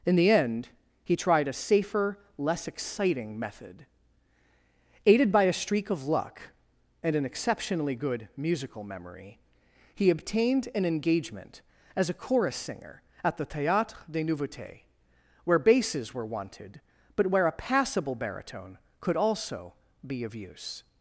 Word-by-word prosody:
In 175 +1 +5
the 180 +4 +7
end 120 - +3 0.3
he 175 - +2
tried 165 -4 +3
a 135 - -3
safer, 205 - +1 0.2
less 160 +4 -2
exciting 125 - -2
method. 105 -3 -10 1.2
Aided 210 +2 +8
by 210 -1 +7
a 185 -1 +4
streak 200 +3 -1
of 160 -10 -3
luck 155 0 -1 0.6
and 160 -2 +1
an 145 -2 +1
exceptionally 170 - -2
good 120 -4 -4
musical 140 -7 -3
memory, 95 +1 -14 0.5
he 195 -2 +4
obtained 230 +9 +1
an 200 -3 0
engagement 160 - -1 0.3
as 190 -2 +1
a - - -1
chorus 255 +7 0
singer - - -10 0.2
at 170 -1 +1
the 150 -3 -5
Théâtre 195 +9 0
des 160 0 -2
Nouveautés, 155 -3 -5 0.6
where 170 -1 +5
basses 225 - +4
were 120 -3 -6
wanted 110 -4 -10 0.3
but 205 -2 +3
where 185 -2 +4
a - - +2
passable 215 - 0
baritone 95 -4 -9 0.2
could 175 -3 0
also 205 - -1 0.3
be 130 -3 -6
of 115 0 -8
use. 95 -5 -10
165 Hz, 140 wpm, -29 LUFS, 125-200 Hz, 1.2 s, Aided